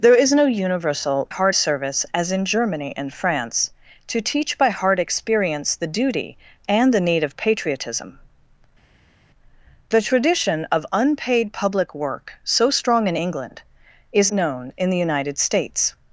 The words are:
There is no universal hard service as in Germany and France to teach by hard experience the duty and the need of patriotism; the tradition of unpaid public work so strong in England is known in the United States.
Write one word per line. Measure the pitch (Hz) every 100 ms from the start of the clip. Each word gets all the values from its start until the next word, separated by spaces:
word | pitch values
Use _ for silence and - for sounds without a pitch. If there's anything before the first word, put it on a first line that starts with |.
There | 233
is | 247 269
no | 285 285
universal | 220 185 180 160 143 147 139 131
hard | - 190
service | 185 - 143 139 139 -
as | 175 175
in | 190
Germany | 190 208 233 156 143 -
and | 139
France | - 185 147 117 - - - - - -
to | 233
teach | 214 294 302 -
by | 254
hard | 190 190 185
experience | 170 - - 220 180 147 147
the | - 165
duty | 165 269 185 90 - - - -
and | 208 262
the | 220
need | 175 165
of | 147 -
patriotism; | 214 214 165 135 120 117 92 90 - _ _ _ _ _ _ _ _ _ _ _ - - - - _
the | 226
tradition | 208 254 277 349 - 160 160
of | 165 -
unpaid | 190 269 294 254 240 214
public | - 202 196 175
work | 143 143 123 - -
so | - - 240
strong | 277 - 233 208
in | 170
England | 175 165 123 - _ _ - _ _
is | 214 196
known | 202 165 127 127 -
in | 185
the | 180
United | 170 147 139 143
States. | - 202 139 - - - _